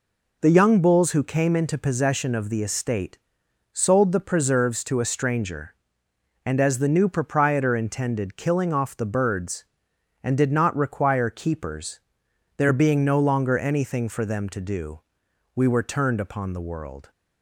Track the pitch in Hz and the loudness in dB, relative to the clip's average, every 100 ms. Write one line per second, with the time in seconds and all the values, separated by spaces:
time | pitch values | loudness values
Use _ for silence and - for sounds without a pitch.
0 | _ _ _ _ 156 170 208 220 170 175 | _ _ _ _ 4 6 6 6 6 4
1 | 175 156 135 156 165 165 160 147 143 123 | 4 0 0 0 0 0 -2 -4 -4 0
2 | 135 135 135 117 104 110 104 - - 110 | 0 0 -2 -4 -2 -4 -4 -4 -2 -4
3 | 90 - _ _ _ _ _ - - 190 | -4 -12 _ _ _ _ _ -4 4 4
4 | 202 185 - 175 135 131 123 117 - 127 | 4 0 0 -2 2 2 2 -2 -4 -2
5 | 117 - 127 120 95 78 76 _ _ _ | -2 -4 -2 -2 -4 -8 -14 _ _ _
6 | _ _ _ _ 131 131 139 127 143 160 | _ _ _ _ -2 2 2 2 2 2
7 | 196 175 147 156 147 143 131 120 110 - | 2 0 -2 2 2 2 0 0 -2 -4
8 | 127 110 95 - 165 175 180 147 135 - | -4 -2 -4 -6 -2 -2 0 -2 -4 -4
9 | 107 123 127 95 87 - _ _ _ _ | -4 0 0 -2 -6 -12 _ _ _ _
10 | _ _ 127 131 147 151 170 - 143 - | _ _ -4 0 2 2 0 0 -4 0
11 | 139 135 117 - 160 151 82 78 76 - | 0 2 -2 -4 -4 -4 -6 -8 -12 -16
12 | _ _ _ _ _ - 143 127 156 147 | _ _ _ _ _ -2 0 4 4 4
13 | 143 143 143 135 131 127 139 147 131 127 | 2 2 2 0 0 0 0 -2 -2 -4
14 | 113 - 107 107 101 101 95 98 78 76 | -4 -4 -4 -2 -4 -8 -6 -6 -6 -12
15 | _ _ _ _ _ - 127 120 113 147 | _ _ _ _ _ 0 2 2 -2 -2
16 | 135 113 98 101 95 90 85 82 73 67 | -2 -2 -4 -6 -6 -6 -8 -8 -10 -14
17 | - _ _ _ | -20 _ _ _